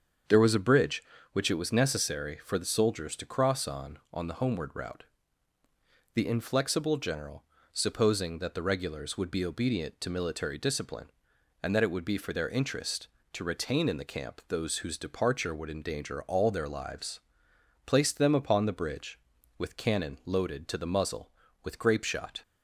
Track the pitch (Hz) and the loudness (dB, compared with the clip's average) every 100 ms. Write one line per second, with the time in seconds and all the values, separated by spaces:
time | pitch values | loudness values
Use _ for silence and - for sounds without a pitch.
0 | _ _ _ 107 113 107 95 135 78 - | _ _ _ 8 8 4 6 6 4 -2
1 | _ - - 98 - 85 90 110 139 - | _ -20 -4 -2 0 0 2 2 4 2
2 | - 73 73 76 - 95 - - - - | -2 -2 -6 -10 -2 -2 0 2 2 2
3 | 78 - - - 131 135 - 69 69 80 | -8 -10 -6 2 2 2 -4 -6 -8 -14
4 | _ - 85 80 131 101 71 - 58 - | _ -6 -6 -2 0 0 -4 -6 -8 -12
5 | - _ _ _ _ _ _ _ _ _ | -20 _ _ _ _ _ _ _ _ _
6 | _ 117 101 117 - 131 135 165 156 147 | _ -2 0 -2 0 0 0 -2 0 -2
7 | 90 76 73 73 _ _ _ - 104 - | -2 -6 -8 -14 _ _ _ -4 -4 4
8 | 110 104 87 82 87 - 85 98 90 76 | 4 4 -2 -4 -6 -2 0 0 0 -6
9 | 73 - 87 95 87 80 123 104 80 _ | -8 -4 -2 0 -2 0 0 0 -4 _
10 | - 90 87 - 82 73 139 139 - 60 | -4 -2 -2 -2 -6 -2 -2 -2 -6 -10
11 | - _ _ _ _ _ 90 107 107 90 | -12 _ _ _ _ _ 0 4 4 2
12 | 85 101 - 85 80 117 135 - - - | -2 -2 -2 -4 -2 -2 -2 -4 -6 -6
13 | - _ _ - 85 85 - 135 160 73 | -10 _ _ -6 -4 -4 0 2 2 -2
14 | - - 64 - _ 82 80 - 87 82 | -6 -8 -8 -12 _ -2 -2 -4 -4 -8
15 | - - 117 127 87 78 78 78 80 73 | -10 0 2 2 -2 -4 -6 -6 -4 -6
16 | 73 71 - 92 110 95 73 71 67 67 | -6 -8 0 4 4 2 -4 -6 -8 -8
17 | - - _ _ _ _ _ _ - 131 | -10 -12 _ _ _ _ _ _ 2 4
18 | 147 - 143 147 139 104 107 90 80 71 | 4 2 4 4 4 4 4 0 -4 -4
19 | - - _ _ _ _ 87 - - 104 | -12 -16 _ _ _ _ -8 -2 0 2
20 | 76 71 - 95 90 76 80 82 85 98 | 0 -8 0 0 0 -4 -6 -6 0 2
21 | 90 - - _ _ _ 92 - 113 110 | 0 -4 -12 _ _ _ -10 2 4 4
22 | - - - - _ _ | 0 -6 -6 -14 _ _